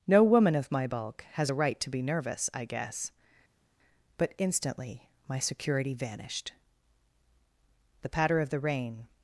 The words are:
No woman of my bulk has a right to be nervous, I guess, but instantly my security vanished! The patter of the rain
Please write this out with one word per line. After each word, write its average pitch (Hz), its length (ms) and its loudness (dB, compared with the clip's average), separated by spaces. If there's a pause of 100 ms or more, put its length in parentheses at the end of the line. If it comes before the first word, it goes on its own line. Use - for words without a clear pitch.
No 196 160 10
woman 220 320 8
of 139 160 -2
my 131 160 0
bulk 117 480 -6
has 143 180 0
a 139 60 0
right 147 260 0
to 135 100 -6
be 127 120 -2
nervous, 131 500 -4
I 123 140 -8
guess, - 440 -8 (1040)
but - 220 0
instantly 127 720 -4 (180)
my 131 120 -4
security 135 520 -2
vanished! 123 600 -10 (1500)
The 135 80 -8
patter 160 280 2
of 147 120 0
the 147 100 -2
rain 123 480 -4 (160)